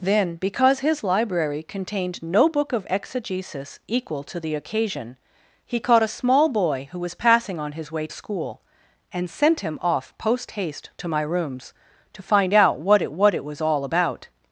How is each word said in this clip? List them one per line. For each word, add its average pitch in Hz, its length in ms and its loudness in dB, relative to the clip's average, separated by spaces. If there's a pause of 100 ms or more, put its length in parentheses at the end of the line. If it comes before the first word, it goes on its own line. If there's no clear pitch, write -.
Then, 185 320 0
because 262 440 2
his 302 240 0
library 180 580 0
contained 185 600 -6
no 196 260 4
book 294 240 0
of 214 160 -4
exegesis 185 960 -6
equal 220 360 -2
to - 160 -8
the 160 160 -4
occasion, 151 600 -4 (520)
he 240 120 -2
caught 233 220 4
a 220 60 2
small 262 420 2
boy 156 420 0
who 180 60 -8
was 175 160 -4
passing 226 460 2
on 151 140 -6
his 156 180 -8
way 156 180 -4
school 151 520 -6 (500)
and 180 180 -4
sent 320 300 2
him 156 220 -6
off 160 360 -2
post 240 340 -2
haste 170 440 -6
to 170 140 -8
my 156 100 0
rooms 151 540 -4 (400)
to - 80 -16
find 196 320 2
out 185 260 6
what 190 220 4
it 135 100 -2
what 190 220 4
it 135 100 -4
was 147 180 -8
all 156 220 2
about. 147 460 -2 (240)